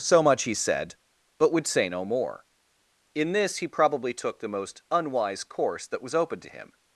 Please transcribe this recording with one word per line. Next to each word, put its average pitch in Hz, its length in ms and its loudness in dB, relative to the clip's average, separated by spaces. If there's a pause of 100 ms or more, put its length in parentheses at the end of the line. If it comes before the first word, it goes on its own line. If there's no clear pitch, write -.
So 165 220 6
much 139 200 4
he 110 120 -2
said, 80 400 -2 (420)
but 156 160 4
would 165 140 0
say 107 200 2
no 90 180 -4
more. 101 400 -4 (680)
In 156 200 0
this 202 240 0
he 170 100 -4
probably 139 480 2
took - 240 -6
the 110 80 -8
most 101 420 -6
unwise 127 540 0
course 107 420 -4
that - 160 -6
was 123 140 -8
open 160 240 0
to - 100 -18
him. - 240 -16 (220)